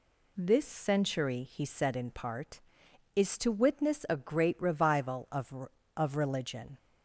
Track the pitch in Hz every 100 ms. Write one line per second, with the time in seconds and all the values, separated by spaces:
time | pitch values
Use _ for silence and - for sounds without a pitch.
0 | _ _ _ - 175 247 - - - 196
1 | 196 - 139 123 131 - 143 - 143 127
2 | 120 - 120 117 151 - _ _ - -
3 | _ - 196 - 240 208 262 - 302 294
4 | - 156 - 156 165 175 180 156 160 147
5 | 131 127 - 143 123 131 135 _ _ -
6 | 151 143 143 135 127 120 117 139 _ _